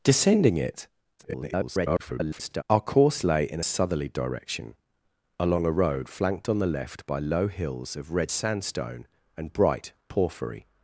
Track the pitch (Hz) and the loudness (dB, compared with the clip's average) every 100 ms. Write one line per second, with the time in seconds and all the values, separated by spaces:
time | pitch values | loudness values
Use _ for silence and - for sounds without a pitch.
0 | - 135 196 214 143 80 64 - - _ | 6 6 6 6 6 4 -2 -6 -20 _
1 | _ _ - 64 - 90 - 95 82 87 | _ _ -10 -8 -4 -4 -2 -2 0 0
2 | - 64 78 76 - 80 - 107 - 135 | -2 -6 -4 -6 -8 -8 2 0 4 4
3 | 143 - 90 76 76 80 82 - 92 78 | 4 4 0 2 0 -2 -4 0 0 0
4 | 71 - 64 62 - - 57 - _ _ | -2 -4 -4 -4 -8 -10 -10 -16 _ _
5 | _ _ _ - 87 87 82 80 85 67 | _ _ _ -2 2 2 2 2 2 0
6 | 62 - 95 95 - 104 92 71 65 - | -6 -2 -2 -2 -2 0 0 -2 -6 -10
7 | - 71 76 82 101 87 78 64 65 73 | -6 -4 0 0 0 -2 -6 -6 -10 -10
8 | 71 87 82 - 110 104 - - 60 60 | -4 -2 0 -2 -2 -2 -6 -6 -8 -10
9 | 58 _ _ - 80 - 90 67 - _ | -16 _ _ -10 -8 4 4 4 -6 _
10 | _ - 87 - 58 53 - _ | _ 0 0 -2 -8 -10 -16 _